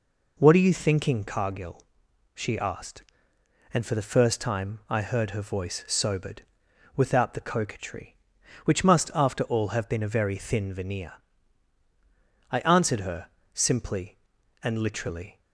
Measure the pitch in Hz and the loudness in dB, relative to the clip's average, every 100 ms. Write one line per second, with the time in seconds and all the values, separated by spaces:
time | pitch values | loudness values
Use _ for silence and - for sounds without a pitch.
0 | _ _ _ _ 143 175 185 165 - 151 | _ _ _ _ 8 8 6 2 2 2
1 | 147 117 101 - 98 98 87 - _ _ | 2 -2 -4 -4 -4 -6 -12 -14 _ _
2 | _ _ _ - - 110 101 82 - - | _ _ _ -8 -4 -2 -2 -6 -12 -18
3 | _ _ _ _ _ _ _ 127 110 107 | _ _ _ _ _ _ _ -4 -2 -4
4 | 101 131 120 - 127 98 98 107 _ 110 | 2 4 4 2 -4 -4 -6 -10 _ -4
5 | 101 123 107 104 101 101 87 - - - | -2 -2 -2 -4 -4 -4 -4 -8 -6 -4
6 | 110 95 98 104 _ _ _ _ - - | -2 -4 -8 -14 _ _ _ _ -12 -2
7 | 131 131 113 - - 117 107 - - - | 2 2 2 -4 -6 -4 -4 -8 -14 -14
8 | - _ _ _ - - - 156 185 170 | -16 _ _ _ -20 -4 2 4 6 6
9 | - 165 135 - 135 117 101 117 113 113 | 4 2 0 0 0 0 0 -2 -2 -4
10 | 107 113 104 98 - 113 98 92 92 98 | 0 0 0 -4 -2 -2 -2 -6 -6 -6
11 | 82 - _ _ _ _ _ _ _ _ | -8 -16 _ _ _ _ _ _ _ _
12 | _ _ _ _ _ 127 160 180 175 113 | _ _ _ _ _ -2 4 4 4 -2
13 | 95 85 - _ _ - - 123 - 101 | -4 -8 -12 _ _ -4 0 0 -2 -6
14 | 90 _ _ _ _ _ 120 113 110 - | -8 _ _ _ _ _ -4 -2 -2 -4
15 | - 85 98 _ _ | -8 -10 -14 _ _